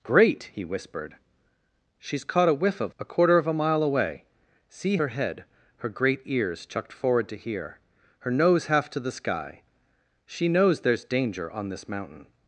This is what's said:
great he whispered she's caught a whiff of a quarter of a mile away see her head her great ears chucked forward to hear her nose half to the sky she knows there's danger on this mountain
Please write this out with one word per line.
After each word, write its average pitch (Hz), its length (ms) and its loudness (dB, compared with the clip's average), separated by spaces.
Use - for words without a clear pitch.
great 175 500 4
he 101 100 -8
whispered 78 540 -8
she's - 260 -8
caught 180 240 2
a 156 60 4
whiff 185 260 0
of 104 180 -4
a - 80 -8
quarter 170 320 4
of 151 80 0
a 160 80 -2
mile 156 280 0
away 127 420 0
see 190 300 -2
her 151 100 0
head 110 380 -6
her 117 120 -6
great 131 360 0
ears 107 380 -2
chucked - 280 -8
forward 120 380 0
to 107 80 -10
hear 95 420 -8
her 127 100 -6
nose 160 380 2
half 151 240 2
to 143 80 -6
the 127 100 -4
sky 80 520 -6
she - 200 -4
knows 175 340 4
there's 117 220 0
danger 101 460 -2
on 101 200 -6
this 92 180 -10
mountain 78 400 -10